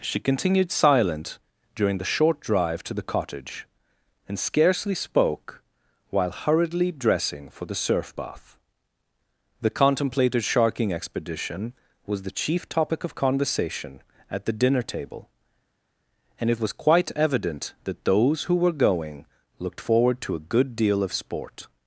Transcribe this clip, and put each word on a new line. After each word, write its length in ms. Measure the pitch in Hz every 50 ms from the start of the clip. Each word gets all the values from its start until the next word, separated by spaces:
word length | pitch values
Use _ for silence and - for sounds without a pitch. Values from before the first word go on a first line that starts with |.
She 180 | - - - 110
continued 520 | - - 135 127 - 185 190 190 190 175
silent 680 | - - - 147 139 127 107 90 78 76 80 - - _ _ _ _ _ _ _ _
during 240 | - 101 101 98 92
the 120 | 98 -
short 280 | - - 156 160 160 _
drive 420 | - - 107 95 87 82 82 85 -
to 80 | - 104
the 140 | 101 -
cottage, 600 | - - 98 78 - 71 69 65 - - - - _ _ _ _ _ _ _ _ _ _ _ _
and 120 | - 101 -
scarcely 560 | - - - 151 156 180 185 - - 202 190
spoke 680 | - - - _ 143 104 82 76 - _ - - - _ _ _ _ _ _ _ _ _ _
while 220 | - 98 92 90
hurriedly 600 | - - - 151 156 165 170 160 165 175 180 180
dressing 600 | 165 139 123 113 95 85 - - - 73 71 71
for 140 | - - 90
the 100 | 87 101
surf 420 | - - - 110 87 80 - -
bath. 420 | - 65 - - - _ _ _ _ _ _ _ _ _ _ _ _ _ _ _ _ _ _ _ _ _ _ _ _
The 80 | 117 110
contemplated 760 | - - 139 139 139 - 143 135 - 139 131 123 123 120 110
sharking 480 | - - 127 117 113 - - 117 101 87
expedition 800 | 82 - - _ - 78 82 80 76 - - 85 90 104 120 120 _ _ _ _ _ _
was 160 | - 104 98 95
the 160 | 95 - -
chief 300 | - - 165 175 - _
topic 340 | - 165 156 - 165 - -
of 120 | 160 -
conversation 840 | - 143 131 131 135 143 - - - 92 80 - - - 69 67 67 _ _ _ _ _ _
at 140 | - 101 -
the 80 | - 110
dinner 300 | 107 123 127 139 131 117
table, 460 | - - 80 71 69 - 55 - _ _ _ _ _ _ _ _ _ _ _ _ _ _ _ _ _ _ _ _ _ _ _
and 100 | 120 117
it 100 | 120 113
was 120 | 113 107
quite 380 | - - - 151 160 180 175 - -
evident 580 | - 156 151 139 113 92 87 76 71 - - - _
that 220 | _ 98 90 _ _
those 400 | 101 95 104 117 139 156 - -
who 100 | - 175
were 320 | 175 175 180 165 147 127
going 400 | 107 92 85 80 78 76 71 - _ _ _ _ _ _ _
looked 220 | 90 92 - -
forward 400 | - - 113 117 120 123 127 127
to 160 | - - 90
a 140 | 80 78 85
good 260 | - 120 139 135 117
deal 260 | 110 110 101 101 101
of 100 | 98 92
sport. 560 | - - - _ 87 78 64 - _ - - _ _ _ _